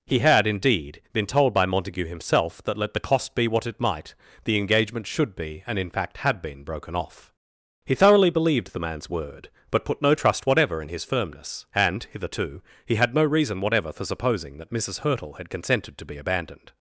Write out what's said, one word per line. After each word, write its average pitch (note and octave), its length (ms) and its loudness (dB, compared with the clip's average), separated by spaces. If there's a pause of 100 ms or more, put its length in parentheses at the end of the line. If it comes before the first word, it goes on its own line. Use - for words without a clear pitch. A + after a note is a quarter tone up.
He C3 140 2
had, A2+ 280 6
indeed, G2 540 0 (120)
been G#2+ 120 0
told C3 280 2
by F#2+ 120 4
Montague F#2 400 -2
himself E2 580 -2
that, G#2 140 -4
let G#2+ 160 -4
the G#2+ 60 -2
cost - 360 -2
be A#2+ 120 2
what A2+ 200 0
it A2+ 120 -10
might, F#2 340 -2 (320)
the A2 120 2
engagement G#2+ 500 2
should A#2+ 280 -2
be D#2 320 -8
and G#2+ 120 -2
in F2+ 100 -2
fact - 280 -6
had B2 240 -2
been C#2+ 220 -10
broken D#2 320 -8
off. - 360 -6 (540)
He C3 100 0
thoroughly G3 340 6
believed D#3 440 0
the F2 60 -6
man's D#2+ 300 -6
word, D#2+ 400 -6 (200)
but - 160 0
put - 160 -2
no D3 140 4
trust - 360 2
whatever C3+ 340 2
in D2+ 80 -8
his E2+ 160 -6
firmness. D#2+ 720 -6
And, F#2+ 300 2
hitherto, F2 580 -6 (220)
he A#2 100 0
had A#2 200 2
no D#3 100 4
reason C#3 360 0
whatever G2+ 320 0
for - 120 -8
supposing E2+ 540 -2
that E2+ 140 -12
Missus A2 260 -4
Hurtle A#2+ 360 -4
had - 160 -14
consented F#2 480 -2
to - 60 -12
be D2 120 -10
abandoned. D#2+ 560 -4 (180)